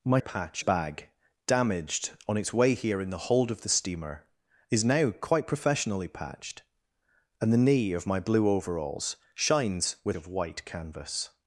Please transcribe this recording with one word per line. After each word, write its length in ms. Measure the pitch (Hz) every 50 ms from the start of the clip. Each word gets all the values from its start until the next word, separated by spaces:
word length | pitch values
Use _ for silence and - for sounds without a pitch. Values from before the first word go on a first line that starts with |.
| _
My 140 | 127 131 131
patch 440 | - - - 104 87 76 - -
bag, 480 | - - 95 87 80 76 76 - - _ _ _ _ _ _ _ _ -
damaged 640 | 127 127 123 113 95 87 80 76 - - - - - _ - -
on 80 | 107
its 180 | 107 95 - -
way 220 | 113 123 131 127
here 260 | - - 110 101 95
in 80 | 95 95
the 160 | 95 90 -
hold 240 | - 120 127 127 113
of 120 | 113 -
the 60 | - -
steamer, 600 | - - - 98 87 82 80 76 73 - _ _ _ _ _ _ _ _ _ _
is 140 | 123 110 107
now 260 | 120 135 156 160 120
quite 380 | 101 - - - 160 160 - -
professionally 580 | 151 - - 147 143 - - 113 101 95 90
patched, 560 | 82 - - 78 67 - - - - - - _ _ _ _ _ _ _ _ _ _ _ _ _ _ _ _
and 120 | 113 110
the 60 | 117 120
knee 360 | 123 139 143 131 113 98 87
of 120 | 87 85
my 140 | 98 95 95
blue 280 | 87 110 110 110 107 101
overalls 680 | 101 95 90 92 87 82 76 71 - - - - - _ _ _ _
shines 640 | - - - 156 147 131 104 92 90 85 - - _ _
with 120 | 101 92
of 140 | 90 80
white 380 | 90 92 92 87 82 82 - -
canvas. 640 | - - 87 82 80 78 73 71 - - - - - _ _ _